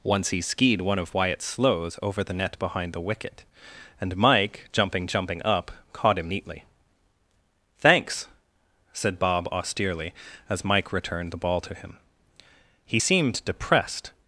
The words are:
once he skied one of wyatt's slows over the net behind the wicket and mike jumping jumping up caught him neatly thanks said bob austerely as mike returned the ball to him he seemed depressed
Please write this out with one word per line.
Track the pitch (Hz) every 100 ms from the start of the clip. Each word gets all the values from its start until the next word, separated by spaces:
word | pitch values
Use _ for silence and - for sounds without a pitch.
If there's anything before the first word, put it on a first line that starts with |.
once | - 101 92
he | 92
skied | - - 131 101
one | 92 98
of | 87
wyatt's | 95 92 82
slows | - - 131 87 85 -
over | 104 98
the | 95
net | 92 95 -
behind | 90 92 87
the | 85
wicket | 87 110 - - - _ - - - _
and | 95 92
mike | 120 120 101 - -
jumping | - 98 95
jumping | 90 101 92 85
up | - 95 - - _
caught | - 110 92
him | 82
neatly | 95 - 80 _ _ _ _ _ _ _ _ _ _ _ _
thanks | 147 170 - - - _ _ _ _ _ _
said | - 107 90
bob | 92 90 87
austerely | 90 - - 98 82 80 - - - _
as | 98
mike | 98 98 -
returned | 92 - 85 87
the | 85
ball | 90 90
to | -
him | 82 92 - _ _ _ - _ _ _ _
he | _ 113
seemed | - 185 139 -
depressed | - - - 147 - - - _